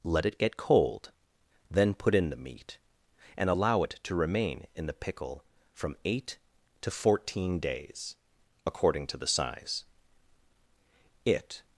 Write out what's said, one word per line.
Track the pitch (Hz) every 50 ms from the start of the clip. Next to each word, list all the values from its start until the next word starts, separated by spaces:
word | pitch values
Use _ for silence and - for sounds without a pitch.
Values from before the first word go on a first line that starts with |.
| -
Let | 85 82 78 82
it | 107 - _
get | 107 113 -
cold, | - - - 151 110 71 58 53 50 - - _ _ _ _ _ _ _ _ _ _ _ _
then | - 95 104 104 98
put | _ - 113 101
in | 98 87 78
the | 67 64 64
meat, | 65 60 55 - - - _ _ _ _ _ _ _ _ _ - - -
and | - 95 92
allow | 90 90 101 113 117 98
it | 78 - - -
to | - - 95
remain | 85 80 82 98 110 113 85 65 - - _ _
in | - 80
the | 76
pickle | - _ - 98 - - 69 64 67 69 _ _ _ _ _ _
from | _ - - 80 71 - _
eight | 92 110 131 - - - _ _ _ _ _ _ _ _ _
to | - -
fourteen | - - - 110 104 - - - - 101 92 92 90 85
days, | 78 71 64 65 71 - - - - - - _ _ _ _ _ _ _ _ _ _
according | - - - - 85 71 73 71
to | - -
the | - -
size. | - - - 67 62 - - - - - - - _ _ _ _ _ _ _ _ _ _ _ _ _ _ _ _ _ _ _ _ _ _ _ _ _ _ _ _
It | 117 98 - - _ - - _ _ _